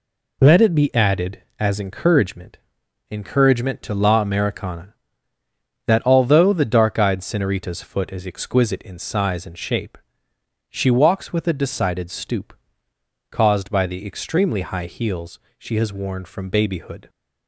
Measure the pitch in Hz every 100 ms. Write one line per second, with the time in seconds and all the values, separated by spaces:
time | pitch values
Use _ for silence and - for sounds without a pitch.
0 | _ _ _ _ 139 180 214 156 147 120
1 | 104 95 92 - _ _ 104 101 98 -
2 | 170 160 95 - 87 - _ _ _ _
3 | _ 104 101 139 135 117 131 123 - 101
4 | 104 110 101 98 104 - 95 85 98 _
5 | _ _ _ _ _ _ _ _ - 113
6 | 127 131 123 151 185 180 127 117 110 -
7 | 101 98 - 104 98 98 92 87 - 101
8 | 92 92 90 - - 127 113 98 - 90
9 | - 107 98 90 85 82 - 117 107 -
10 | _ _ _ _ _ _ _ - 131 120
11 | 151 190 - 170 170 143 139 - 95 87
12 | 87 - - 110 - - _ _ _ _
13 | _ _ _ - 110 104 95 101 92 92
14 | 101 - - 165 196 107 87 92 78 -
15 | 113 87 85 - _ _ - 110 110 98
16 | 98 92 92 - 95 104 107 90 - 98
17 | _ _ _ _